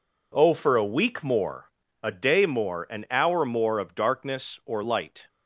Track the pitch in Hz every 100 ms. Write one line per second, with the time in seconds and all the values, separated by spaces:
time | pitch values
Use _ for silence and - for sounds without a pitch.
0 | _ _ _ 135 165 156 147 120 104 123
1 | 233 - 139 120 85 65 - _ _ _
2 | 110 95 127 180 190 123 101 87 82 110
3 | 107 127 165 175 135 117 110 107 90 90
4 | 110 131 139 131 - - - 110 117 110
5 | 80 - - _